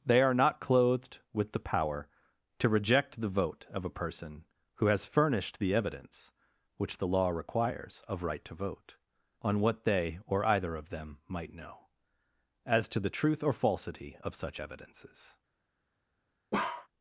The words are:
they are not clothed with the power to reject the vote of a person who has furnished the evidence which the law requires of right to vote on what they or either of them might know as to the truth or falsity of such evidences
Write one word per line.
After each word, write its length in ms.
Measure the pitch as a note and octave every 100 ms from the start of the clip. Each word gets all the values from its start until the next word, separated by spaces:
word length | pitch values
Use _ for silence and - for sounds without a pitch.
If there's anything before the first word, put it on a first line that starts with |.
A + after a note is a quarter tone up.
they 160 | - A#2+
are 120 | C3+
not 260 | B2+ D3 -
clothed 600 | - B2+ B2 B2+ - - _
with 200 | G#2+ G#2
the 80 | -
power 480 | - F#2+ D#2 D2 - _ _ _ _ _
to 100 | A#2+
reject 520 | G#2+ G2 B2+ - -
the 80 | A2
vote 380 | F#2+ E2 - -
of 160 | G2+
a 40 | F2
person 560 | - E2+ - D#2+ D2+ - _ _
who 120 | - G#2+
has 180 | G2+
furnished 540 | - - D#3 A2+ - -
the 160 | F#2+
evidence 560 | G#2 G2 C#2 C2 - - _ _ _ _ _
which 200 | G2+ -
the 100 | F#2
law 220 | F#2+ F#2
requires 720 | E2+ - A2+ A#2 - - - -
of 160 | F#2
right 200 | F2 D2+
to 100 | -
vote 420 | E2+ G2 - - - _ _ _ _
on 180 | G#2+ G2+
what 240 | G#2 A2
they 360 | - G2 E2 E2+
or 200 | - G2
either 300 | A2 G2+ F2+
of 140 | D#2+ D2+
them 300 | D#2+ D2+ C#2+ _
might 260 | F2 -
know 340 | F2 D2 - _ _ _ _ _ _ _ _
as 220 | - A2+ A2
to 100 | A2
the 100 | F#2+
truth 340 | - D3+ D#3
or 100 | D3
falsity 640 | - A#2 F2 - - C#2+ -
of 120 | F#2+
such 260 | - D2+ -
evidences 760 | D2+ C#2+ - - G2+ - - _ _ _ _ _ _ _ _ _ _ _ _ - - - - _